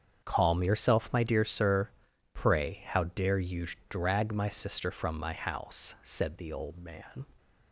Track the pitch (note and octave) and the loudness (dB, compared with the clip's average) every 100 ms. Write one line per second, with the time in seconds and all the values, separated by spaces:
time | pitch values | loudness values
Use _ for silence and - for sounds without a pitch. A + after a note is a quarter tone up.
0 | _ _ - - E2+ E2+ F2+ G#2+ - A2+ | _ _ -2 2 4 4 2 2 4 4
1 | - A#2+ A#2 A2 G#2+ - G#2 G2 G2+ _ | 2 0 2 2 2 2 2 2 0 _
2 | _ _ _ - A#2 D#2+ C#2+ - - F#2+ | _ _ _ 0 2 2 0 -8 -2 -2
3 | E2+ - F#2+ G2 F2+ F2 E2+ - _ F#2 | 0 -2 0 0 0 -4 -6 -8 _ -2
4 | F2+ G2 A2 G#2 G#2 - - - F#2 - | 0 0 0 -2 2 2 0 -2 -4 -4
5 | E2+ D#2+ D#2+ D#2+ - D#2 - - - - | -4 -4 -6 -6 -6 -6 -6 -4 -4 -4
6 | - - D#2+ D#2+ E2 D2 D2 E2+ E2+ D#2+ | -2 0 0 -4 -8 -6 -8 -10 -14 -14
7 | - B2+ C#3 - _ _ _ | -14 -14 -14 -18 _ _ _